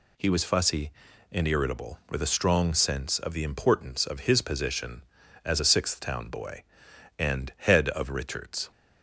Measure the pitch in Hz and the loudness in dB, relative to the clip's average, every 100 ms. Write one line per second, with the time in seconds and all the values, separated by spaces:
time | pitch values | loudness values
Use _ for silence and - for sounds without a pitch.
0 | _ _ 101 90 - 92 87 80 73 - | _ _ 2 2 4 2 2 0 -6 -10
1 | - - _ - 80 76 67 62 58 - | -20 -20 _ -2 2 2 0 -4 -8 -12
2 | _ 71 73 - 92 87 85 80 - 69 | _ -4 -2 2 4 4 4 2 0 -2
3 | 67 - - 80 76 69 131 110 - 62 | -2 -4 -2 -4 -4 0 2 2 0 -6
4 | - 71 - 127 - 73 67 - 62 60 | -4 -2 2 2 2 -4 -2 -4 -8 -14
5 | - _ - - - 80 69 - - - | -20 _ -20 -12 -2 0 4 4 2 -8
6 | - 62 57 57 55 - _ _ - - | -6 -6 -6 -8 -10 -12 _ _ -20 -20
7 | - - 76 67 65 - - 87 69 - | -20 -4 -2 -2 -6 -4 4 4 4 -4
8 | 67 67 - - - - - _ _ _ | -4 -4 -6 -10 -10 -10 -10 _ _ _